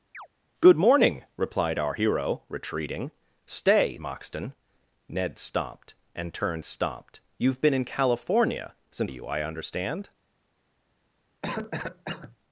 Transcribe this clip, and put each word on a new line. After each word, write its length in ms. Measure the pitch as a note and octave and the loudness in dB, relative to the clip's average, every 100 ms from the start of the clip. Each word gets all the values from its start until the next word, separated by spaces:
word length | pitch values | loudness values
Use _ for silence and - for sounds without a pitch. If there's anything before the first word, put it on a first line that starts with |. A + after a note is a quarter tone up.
| _ - - _ _ _ | _ -20 -20 _ _ _
"Good 200 | F3 D3+ | 8 8
morning!" 440 | G3+ C#4 D3+ C2+ - - | 6 6 4 0 -14 -4
replied 420 | F#2 - E2 E2 | -2 0 0 0
our 140 | D2+ | -2
hero, 500 | D2 A2 D#2 C#2+ E2 _ | 0 0 2 -2 -4 _
retreating. 640 | C#2+ - D#2+ D2 D2 C3+ _ _ _ | -10 -6 -6 -4 -6 -8 _ _ _
"Stay!" 540 | - - - G#3+ F2+ - | -8 0 4 4 2 -2
Moxton. 540 | D2+ C2+ - D#2 G#2+ - _ _ _ _ - | -8 -8 -8 -6 -8 -10 _ _ _ _ -8
Ned 300 | F2 F2+ - | -4 -4 -4
stopped, 560 | - F#2 C2+ - - - _ | -2 -2 -4 -10 -20 -20 _
and 180 | - F2 | -8 -8
turned 320 | - G2 E2 | -4 -2 -2
stopped. 560 | - - D#2+ A#1 - - _ _ | -4 -2 -2 -4 -16 -20 _ _
"You've 200 | B2+ C3 | 0 2
been 140 | D3+ | 2
in 100 | C3+ | 2
California, 920 | B2 - C3+ A#2+ - G#3+ F#3 C#2 G1+ _ _ | -2 0 0 0 0 2 2 -2 -8 _ _
since 200 | - | -4
you, 220 | G#2+ B1+ A#1 | -4 -4 -6
I 160 | D2+ | -4
understand?" 680 | D#2 D#2 - F#2 F#2+ E3 G3+ _ _ _ _ _ _ _ _ _ _ _ _ _ - - A3 D3 - - - - - _ _ | -4 -4 -6 -4 -4 -6 -10 _ _ _ _ _ _ _ _ _ _ _ _ _ -8 -6 -6 -8 -8 -10 -12 -12 -14 _ _